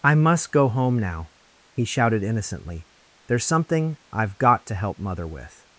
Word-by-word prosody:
"I 140 +1 +6
must 160 +2 +4
go 140 -2 +5
home 125 0 0
now!" 85 -7 -5 0.4
he 120 - -2
shouted 115 -3 +1
innocently. 90 -6 -6 0.4
"There's 120 -1 +1
something 160 -1 +1 0.2
I've 110 -3 -3
got 120 -2 +4
to 115 - -5
help 100 -1 -5
mother 90 -4 -7
with." 80 - -16
115 Hz, 165 wpm, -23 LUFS, 95-140 Hz, 0.4 s, I